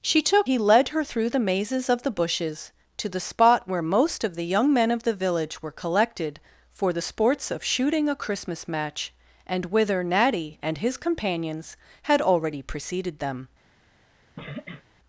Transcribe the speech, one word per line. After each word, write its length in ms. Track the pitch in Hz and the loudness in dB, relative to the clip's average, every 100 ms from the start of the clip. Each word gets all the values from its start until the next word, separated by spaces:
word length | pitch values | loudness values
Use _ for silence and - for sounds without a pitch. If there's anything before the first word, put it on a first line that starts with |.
She 200 | - 311 | 2 0
took 260 | 302 403 | 4 2
he 140 | 392 254 | 4 2
led 320 | 208 226 262 | 6 6 6
her 140 | 311 | -2
through 280 | 294 233 226 | -4 -2 0
the 120 | 262 | 0
mazes 460 | 202 185 208 262 254 | 0 0 -2 -4 0
of 140 | 247 | 0
the 80 | 269 | 0
bushes 600 | 190 170 - 165 151 - _ _ - | -2 -2 -2 -4 -6 -14 _ _ -8
to 100 | 202 | -6
the 100 | 180 | -6
spot 480 | - - 226 240 - | -8 6 6 6 2
where 140 | 180 | -2
most 420 | 160 196 320 - | 2 2 2 0
of 120 | 208 | -4
the 100 | 170 | -4
young 280 | 170 196 277 | 0 2 4
men 180 | 269 226 | 4 2
of 120 | 233 | 2
the 100 | 233 | -2
village 480 | 196 185 170 156 - | 0 0 0 -2 -6
were 120 | 160 | -12
collected 680 | - 170 185 233 - 156 147 _ _ _ | -6 0 2 2 -2 -8 -8 _ _ _
for 220 | - 190 | -2 0
the 80 | 170 | 0
sports 500 | - - 220 285 - | -4 0 2 2 -4
of 140 | 247 | -6
shooting 420 | - - 269 311 294 | -4 0 0 2 0
a 80 | |
Christmas 540 | 285 - 202 - 165 - | -2 -4 -6 -6 -8 -6
match, 440 | 160 151 - - _ _ _ | -4 -4 -6 -12 _ _ _
and 200 | - 185 | -6 -4
whither 400 | 180 214 208 190 | 0 0 2 0
Natty 520 | 175 185 254 196 156 156 | 0 2 2 0 -6 -6
and 140 | 156 151 | -6 -2
his 200 | 220 254 | -4 -4
Companions 760 | 339 330 208 170 160 156 - - _ - | -4 -2 -2 -2 -4 -6 -10 -20 _ -14
had 180 | - 294 | 0 2
already 420 | 180 175 156 147 | 4 2 0 -6
preceded 560 | - 147 - 180 185 147 | -8 -8 -6 -6 -6 -6
them. 300 | 139 131 131 _ _ _ _ _ _ _ _ - - 151 - 156 _ _ | -6 -6 -12 _ _ _ _ _ _ _ _ -18 -14 -14 -14 -18 _ _